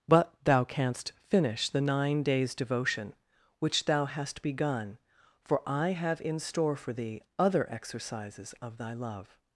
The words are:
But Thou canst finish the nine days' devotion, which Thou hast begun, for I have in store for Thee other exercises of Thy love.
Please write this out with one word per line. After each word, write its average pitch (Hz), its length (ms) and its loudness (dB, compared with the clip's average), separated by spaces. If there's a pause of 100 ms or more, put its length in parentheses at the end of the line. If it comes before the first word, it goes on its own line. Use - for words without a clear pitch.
But 165 260 6 (100)
Thou 131 200 6
canst 127 560 -4
finish 135 500 2
the 139 120 0
nine 143 420 2
days' 131 320 0
devotion, 120 580 -2 (460)
which - 260 0
Thou 147 200 2
hast 143 360 -8
begun, 135 560 -2 (460)
for 147 240 2
I 147 240 0
have 165 300 -2
in 160 180 -4
store 151 360 -2
for 135 180 -8
Thee 110 280 -6 (160)
other 185 340 2
exercises 107 880 -10
of 117 160 -12
Thy 117 160 -8
love. 113 440 -10 (180)